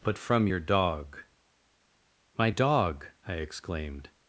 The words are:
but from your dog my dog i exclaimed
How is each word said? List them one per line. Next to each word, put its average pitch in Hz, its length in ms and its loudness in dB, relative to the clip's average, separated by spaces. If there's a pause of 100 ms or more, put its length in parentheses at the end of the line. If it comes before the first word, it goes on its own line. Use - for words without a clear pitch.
but 104 140 0
from 113 300 2
your 92 140 2
dog 80 600 0 (1160)
my 113 140 2
dog 110 580 2 (200)
i 95 80 -6
exclaimed 78 760 -8 (200)